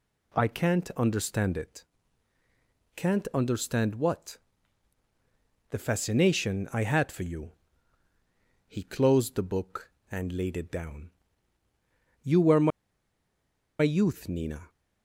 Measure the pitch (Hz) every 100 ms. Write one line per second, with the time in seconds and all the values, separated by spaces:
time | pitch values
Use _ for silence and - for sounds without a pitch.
0 | _ _ _ - 117 - 170 180 - -
1 | 117 104 - 110 98 82 69 - _ _
2 | _ _ _ _ _ _ _ _ _ -
3 | 170 202 - 139 123 120 - 120 110 110
4 | 160 151 - - _ _ _ _ _ _
5 | _ _ _ _ _ _ _ 104 - 107
6 | - 113 - 107 110 98 98 113 107 151
7 | 143 - 90 82 73 _ _ _ _ _
8 | _ _ _ _ _ _ _ - - -
9 | 135 135 117 - 95 95 92 - - _
10 | _ 95 92 92 92 87 82 90 80 73
11 | 82 _ _ _ _ _ _ _ _ _
12 | _ _ 131 170 165 156 151 - _ _
13 | _ _ _ _ _ _ _ - 151 156
14 | 202 - - 87 80 76 87 _ _ _